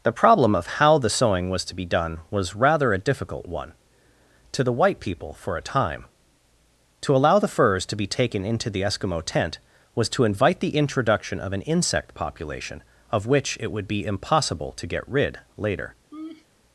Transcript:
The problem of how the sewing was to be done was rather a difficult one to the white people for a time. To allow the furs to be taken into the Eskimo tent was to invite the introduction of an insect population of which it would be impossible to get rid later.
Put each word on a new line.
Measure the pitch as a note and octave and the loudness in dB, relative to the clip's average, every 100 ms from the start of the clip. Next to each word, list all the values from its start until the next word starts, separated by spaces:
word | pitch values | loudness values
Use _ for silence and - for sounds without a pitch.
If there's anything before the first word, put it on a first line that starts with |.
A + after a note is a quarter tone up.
The | - | -2
problem | - A3+ A3 A2+ | 4 6 6 6
of | F#2 - - | 2 -2 2
how | D3+ D#3 | 4 6
the | A2 | 2
sewing | - A#2+ F#2 F2+ | 2 2 2 0
was | F#2 | -4
to | - | -6
be | F2+ | -8
done | F2+ F#2+ E2 D#2+ - | -2 0 0 -8 -6
was | G#2 F2+ | -4 -4
rather | G2+ C3+ D#3+ C3+ | 2 2 4 2
a | F#2+ C#3 | 2 0
difficult | C3+ F2 C#2 | -2 -4 -8
one | - D#2 C#2 - _ _ _ _ _ _ _ | -8 -8 -10 -16 _ _ _ _ _ _ _
to | - | -2
the | B2+ | -2
white | A#2+ F#3+ - | 2 2 0
people | - E2+ D#2+ | -8 -8 -10
for | - - E2 | -10 -6 -6
a | |
time. | - C#3 G2+ B1+ - _ _ _ _ _ _ _ _ _ | -2 -2 0 -4 -12 _ _ _ _ _ _ _ _ _
To | - | 2
allow | C3+ D3 G3+ | 4 6 4
the | G3+ | 2
furs | - B2 F#2 | 2 4 4
to | - | -2
be | G#2 G2+ | -6 -4
taken | - B2 G#2 | -2 0 0
into | F#2+ A2+ A#2 | -2 -2 -2
the | G2 | -2
Eskimo | G2 - G2+ E2+ | -2 -2 -4 -4
tent | - D#3 F2 - _ _ _ | -2 -2 -2 -6 _ _ _
was | - A2 | -2 -2
to | - | 2
invite | A2+ G2 C#3+ F#3 | 2 4 2 4
the | F3 | -2
introduction | D3 D3 - A2+ G#2 - F2+ | 0 0 0 2 2 0 -6
of | F#2+ | -4
an | F#2+ | -6
insect | - E3+ - E2 - | 0 0 0 -2 -4
population | - D#2 - D#2 C2 - D#2 _ _ _ | -8 -8 -6 -10 -8 -10 -12 _ _ _
of | A2 G#2 | -4 2
which | C#3 - - | 0 0 -6
it | G#2+ | -6
would | G#2 G2 | -6 -4
be | G#2 | -4
impossible | G#2+ G2 - D#3 - D#2+ C#2 | -4 -6 0 0 2 -4 -6
to | - F2+ | -8 -6
get | E2+ - | -6 -2
rid | C3 F#2 B1+ _ | -2 -2 -4 _
later. | - G#2 F2 A#1+ - _ D4+ D#4+ D#4 _ _ _ | -6 -4 -4 -8 -14 _ -14 -14 -16 _ _ _